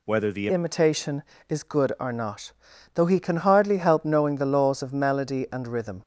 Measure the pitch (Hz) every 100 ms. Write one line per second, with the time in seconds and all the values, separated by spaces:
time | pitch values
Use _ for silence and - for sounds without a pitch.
0 | - 107 104 202 - 185 170 - 160 151
1 | - 143 - - _ 151 - 147 131 -
2 | 127 117 110 104 - _ _ - - -
3 | 170 185 185 170 190 196 202 196 170 156
4 | 151 151 147 143 139 143 135 139 131 139
5 | 139 139 135 135 127 127 120 120 113 92